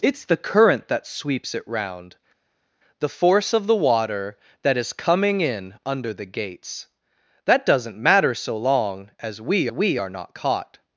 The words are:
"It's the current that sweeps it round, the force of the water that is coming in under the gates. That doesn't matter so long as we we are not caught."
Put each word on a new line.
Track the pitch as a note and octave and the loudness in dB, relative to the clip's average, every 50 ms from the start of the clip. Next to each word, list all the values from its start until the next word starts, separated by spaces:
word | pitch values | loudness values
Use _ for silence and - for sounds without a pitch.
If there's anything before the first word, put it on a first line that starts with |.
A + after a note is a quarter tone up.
"It's | - C4+ C4+ - - | 2 0 0 -2 -2
the | - F3 | -2 -2
current | - - - - G#3 A3+ G3+ C#3+ A2 - | -2 -2 0 4 6 6 6 4 2 -2
that | - B2+ - _ | -4 -4 -4 _
sweeps | - - - - D3 C#3 A#2+ - - - | -8 -12 -8 -4 -4 -4 -4 -4 -6 -8
it | A2+ - | -8 -8
round, | - A2+ A2 G#2 F#2+ F2+ F2+ F2+ F2+ - _ _ _ _ _ _ _ _ _ _ _ _ _ _ _ _ _ | -4 -4 -4 -4 -6 -8 -12 -14 -18 -20 _ _ _ _ _ _ _ _ _ _ _ _ _ _ _ _ _
the | D3 C#3+ | -6 -6
force | - - F3 F3 F#3 G#3 G3+ - - | -2 2 4 4 4 4 2 2 -2
of | A3 G3+ | 0 2
the | G3+ A3+ | 2 2
water | G#3 E3 C3 A#2 A2+ A2+ G#2+ G#2+ G2+ G2 G2+ A2 _ _ _ _ _ _ | 2 4 4 4 2 0 -2 -4 -6 -6 -8 -10 _ _ _ _ _ _
that | C#3+ C3 | 0 0
is | B2 A#2+ - - | 0 -2 -4 -8
coming | - - - F3 F#3+ G3 G3+ G3+ G3 | -4 2 2 2 4 2 0 0 0
in | E3+ C#3 A#2 G2+ F#2+ F#2+ G2+ _ _ | 0 -2 -2 -4 -8 -12 -16 _ _
under | C3+ C#3 C3+ A#2 A#2 | -6 -6 -4 -4 -6
the | G#2 G2 G#2 | -6 -8 -10
gates. | F#2+ G2 A#2 G#2+ G2 F2+ - - - - - - _ _ _ _ _ _ _ _ _ _ _ _ | -8 -6 -6 -6 -6 -10 -14 -14 -14 -14 -14 -14 _ _ _ _ _ _ _ _ _ _ _ _
That | - A#3 C4+ C4 | 4 4 4 4
doesn't | - D3+ C3 A2+ A2+ G2 | 2 2 2 0 -6 -10
matter | G#2 A#2 D#3 F#3+ G3+ E3+ C3+ A#2+ | -2 2 4 4 4 4 2 -2
so | - - - A2+ | -2 -6 -6 -6
long | G#2+ A2+ C3 C#3 C3 A2 G2+ F#2+ G2 G2 G#2+ _ _ | -2 0 0 0 2 0 -2 -4 -8 -14 -18 _ _
as | - A2 G#2 G#2 | -10 -10 -10 -8
we | A2 C3+ G3+ G3 C#3 A#2 | -4 -2 0 0 0 -2
we | A2 C#3 G#3 G#3 D3 A2 | -2 -2 0 0 0 -2
are | G2 F#2+ | -4 -6
not | F#2+ F#2 F2 _ _ | -8 -10 -12 _ _
caught." | - - C#3 A#2+ F#2+ - _ _ _ _ _ _ | -4 -2 0 0 0 -2 _ _ _ _ _ _